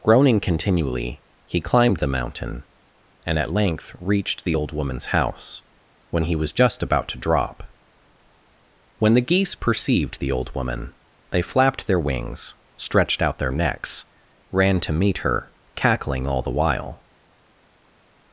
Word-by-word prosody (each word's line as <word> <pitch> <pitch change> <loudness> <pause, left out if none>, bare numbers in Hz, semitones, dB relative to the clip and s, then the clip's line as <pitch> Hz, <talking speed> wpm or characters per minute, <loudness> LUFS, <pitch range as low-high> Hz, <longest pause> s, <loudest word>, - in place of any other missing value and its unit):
Groaning 115 0 +6
continually, 80 -10 -1 0.2
he 85 - -2
climbed 120 +3 +3
the 75 - -1
mountain, 65 -3 -5 0.6
and 80 - -1
at 75 - -2
length 100 -6 -1
reached 100 +2 -1
the 80 -3 +1
old 75 -1 -2
woman's 70 -5 -4
house, - - -1 0.5
when 85 -1 0
he 85 +1 -1
was 75 -1 0
just 125 +2 +4
about - - 0
to - - -6
drop. - - -1 1.4
When 110 +1 +5
the 125 - +5
geese 180 +8 +3
perceived 115 -1 +3
the 65 - -3
old 65 -1 -4
woman, 65 -2 -6 0.4
they 90 - +2
flapped 130 +7 +1
their 95 -3 +3
wings, 70 -6 -4 0.2
stretched - - +2
out - - -1
their 65 - -1
necks, 85 +6 +1 0.5
ran 95 -1 +3
to 80 - -1
meet 95 +5 +1
her, - - -2 0.2
cackling 65 -1 0
all 65 -2 -1
the - - -5
while. - - -2
85 Hz, 145 wpm, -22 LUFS, 70-105 Hz, 1.4 s, Groaning